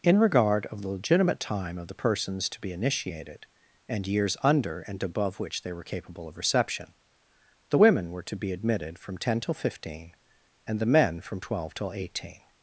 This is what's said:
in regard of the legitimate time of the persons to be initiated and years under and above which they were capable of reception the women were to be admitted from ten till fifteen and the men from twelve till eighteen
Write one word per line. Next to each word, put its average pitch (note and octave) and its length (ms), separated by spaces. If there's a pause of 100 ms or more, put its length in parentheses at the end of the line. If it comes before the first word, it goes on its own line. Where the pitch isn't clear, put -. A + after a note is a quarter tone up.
in F3 140
regard B2 500
of G#2 140
the G2+ 60
legitimate C3 520
time F#2 380
of F2 100
the - 60
persons G2 560
to - 100
be F#2+ 120
initiated E2 760 (420)
and G#2 200
years G2+ 340
under A#2 400
and F#2+ 220
above G2 360
which E2+ 220
they F#2 100
were E2+ 120
capable F2 440
of D#2 100
reception - 560 (760)
the D3 80
women C#3+ 360
were F2+ 120
to - 140
be F#2+ 160
admitted F2+ 440
from F#2+ 200
ten A#2 240
till - 120
fifteen E2+ 600 (500)
and A2 140
the A2+ 60
men A2 340
from F#2 220
twelve E2+ 320
till G2 180
eighteen F#2 500 (220)